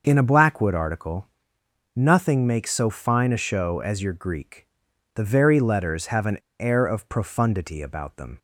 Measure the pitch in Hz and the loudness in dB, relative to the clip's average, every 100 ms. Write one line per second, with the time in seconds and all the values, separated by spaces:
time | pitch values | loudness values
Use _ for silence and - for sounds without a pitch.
0 | - 143 127 147 156 - 104 87 80 80 | 4 4 6 6 6 4 0 0 -4 -6
1 | 82 87 - _ _ _ _ _ _ 123 | -8 -8 -10 _ _ _ _ _ _ 0
2 | 135 180 175 135 123 117 - - 113 - | 4 4 4 0 0 -2 -4 -2 -2 -2
3 | - 120 123 117 - 101 87 85 98 101 | 0 0 2 -2 -2 -2 -2 -4 -4 -4
4 | 98 90 92 78 - - _ _ _ _ | -4 -6 -6 -8 -10 -20 _ _ _ _
5 | _ - 104 135 147 151 117 104 87 80 | _ -6 0 4 4 4 2 0 -2 -4
6 | - 113 104 101 _ _ 117 120 110 107 | -2 -2 -2 -6 _ _ -2 0 0 -4
7 | - 120 104 - 117 95 85 76 69 78 | -6 -6 -4 -2 0 -2 -6 -10 -10 -10
8 | 71 - 64 62 | -10 -12 -14 -14